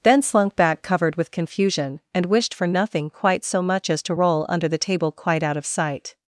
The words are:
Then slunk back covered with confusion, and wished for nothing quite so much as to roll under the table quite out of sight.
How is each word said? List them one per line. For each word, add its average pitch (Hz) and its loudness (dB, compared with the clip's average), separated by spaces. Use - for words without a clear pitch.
Then 269 6
slunk 202 0
back 160 2
covered 170 0
with 170 -4
confusion, 165 -2
and 180 0
wished 220 0
for - -2
nothing 175 -2
quite - 0
so - -2
much 185 -2
as 156 -2
to 175 -4
roll 170 2
under 165 0
the 156 0
table 165 -2
quite 165 -2
out 147 -2
of 143 -8
sight. - -4